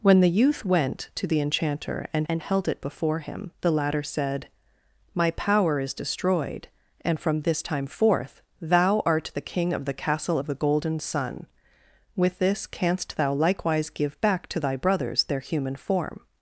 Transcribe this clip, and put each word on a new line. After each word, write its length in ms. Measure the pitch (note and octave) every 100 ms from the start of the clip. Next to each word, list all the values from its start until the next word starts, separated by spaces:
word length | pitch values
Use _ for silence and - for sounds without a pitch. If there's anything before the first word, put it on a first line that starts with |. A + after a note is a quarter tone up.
When 160 | G3+ F#3+
the 120 | F3+
youth 340 | F3+ C4+ D4
went 440 | F#3 F3+ C3 - -
to 140 | - D#3+
the 120 | D#3
enchanter 680 | D3 - D#3 D3 - - -
and 140 | D#3 D#3
and 140 | E3
held 300 | - G3 F#3
it 120 | -
before 380 | C#3+ - D#3 D#3
him, 320 | C#3+ - - _
the 80 | F3
latter 320 | D#3 C#3+ D3
said, 420 | D3 - C#3 C#3 C3+ _ _ _ _ _ _
"My 200 | F3+ E3+
power 480 | - - G#3 F3 D3
is 120 | C3+
destroyed, 760 | - - - F3+ F3+ C#3 - - _ _ _
and 180 | E3+ D#3
from 220 | E3 D#3
this 200 | D3+ D#3+
time 260 | - D3 C#3
forth 540 | - A3 C#3 B2+ - _ _
thou 420 | D#3 F3 F3+ G#3
art 280 | - D#3+ -
the 60 | -
King 320 | - F3+ F3
of 140 | E3 C#3
the 120 | C#3
Castle 400 | - D#3 - D#3
of 80 |
the 160 | D3 C3+
Golden 380 | D3 D3+ D#3+ D#3+
Sun. 480 | - D3+ B2+ - - _ _ _ _ _ _
With 220 | - F3+ -
this 300 | F#3 G3+ -
canst 500 | - F3 F3+ - -
thou 160 | C#3
likewise 560 | C#3 D#3+ G3 E3 D#3 D#3
give 320 | - D3 -
back 260 | G#3+ F#3 -
to 120 | E3
thy 160 | C#3 C3+
brothers 460 | F#3 F#3+ B2 G#2
their 180 | - C#3
human 360 | - D#3 C3+ C#3
form." 440 | - F#3+ - - _ _